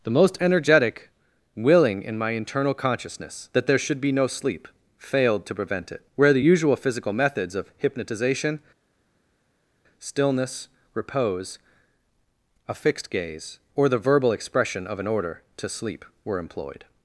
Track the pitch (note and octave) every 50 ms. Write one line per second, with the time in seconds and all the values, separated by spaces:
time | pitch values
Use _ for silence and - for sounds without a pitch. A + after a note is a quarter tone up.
0 | _ A2+ A#2 C#3+ F#3+ F3+ - - F3 F3+ F3+ F3+ C#3+ D3 D#3 D#3 B2+ A2 - -
1 | - _ _ _ _ _ _ _ _ _ _ G#2+ A2 C3+ E3 F3+ D#3 A#2 G2 G2
2 | - - A2 A2 A2 A2 A2+ A2+ A2 - - C#3 C#3 C#3+ C3 - - C3 A#2+ -
3 | - - - - E2 - - - - _ - B2+ B2 - C#3 B2+ - - D3 C3
4 | C3 C#3 C3+ C3+ C3+ B2 - - - C#3 F#2 - - - _ _ _ _ _ _
5 | - - - C3+ C3 A#2+ G#2+ G2 E2+ - F#2+ G2 G2+ F2 G2+ F#2 E2+ - - -
6 | _ _ _ - C#3 C#3+ C#3+ C3 B2+ D#3+ F3+ E3+ D#3+ D3 B2+ - - C3+ A2+ A#2
7 | - A2 G2+ A2+ C#3 C#3+ - - F#2 F2+ G2 G2 F2 - _ _ - C#3 - B2+
8 | G#2 - A#2 G2+ A#2+ B2+ C#3 - - D3+ D#3 D3+ _ _ _ _ _ _ _ _
9 | _ _ _ _ _ _ _ _ _ _ _ _ _ _ _ _ _ _ _ _
10 | - - - C#3+ C#3 C#3 C3+ B2+ C3 B2+ - - - _ _ _ _ _ _ A2
11 | G#2 - - C#3 B2 G#2 F#2 F2+ F#2+ - - - _ _ _ _ _ _ _ _
12 | _ _ _ _ _ _ _ _ _ _ _ _ _ - A2 - - D#3 - -
13 | - - - G2 F2 D#2+ D#2 D#2+ - - - _ _ _ _ - C#3 C#3 B2+ A#2
14 | G2 C3 C#3+ C#3+ C3 A#2+ G#2 - - - - C3 A2+ - - G2 F#2 F#2+ G#2+ F#2+
15 | F#2+ G#2 A2 G#2+ F2 E2+ E2 - _ _ _ - - G2+ - - - A2 D#2+ -
16 | - - _ _ _ A2 G2+ F2+ E2 D#2+ - - D2+ C#2 - - - _ _ _